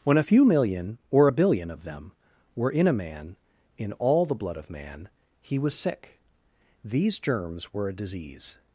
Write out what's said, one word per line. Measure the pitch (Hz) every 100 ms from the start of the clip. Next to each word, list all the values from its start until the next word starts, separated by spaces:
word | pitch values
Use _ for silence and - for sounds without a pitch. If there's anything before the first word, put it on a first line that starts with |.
When | - 151
a |
few | 147 220
million, | 277 156 113 90 90 113 _
or | 135 143
a |
billion, | 123 190 110 85
of | 78
them | 87 151 80 _ _ _ _ -
were | 123
in | 151 180
a |
man, | 117 85 76 78 90 _ _ _ -
in | 104
all | 104 123 160 165
the | 113
blood | 95 80
of | -
man, | 78 71 71 90 _ _ _
he | - 139
was | 147
sick. | - 185 - - _ _ _ _ _ _ _
These | 107 120 214 196
germs | - 117 85 85 -
were | 104 98
a |
disease. | 92 101 95 76 67 - - _